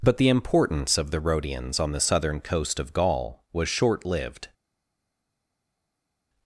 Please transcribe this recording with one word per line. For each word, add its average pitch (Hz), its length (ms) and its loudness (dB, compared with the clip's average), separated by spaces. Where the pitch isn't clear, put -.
But 127 140 4
the 131 120 6
importance 127 680 2
of 76 140 -2
the 80 80 -2
Rhodians 73 600 -2
on 76 120 0
the 71 80 -4
southern 76 420 0
coast - 380 -2
of 65 120 -6
Gaul 67 520 -2
was 82 160 -2
short - 340 0
lived. 76 440 -6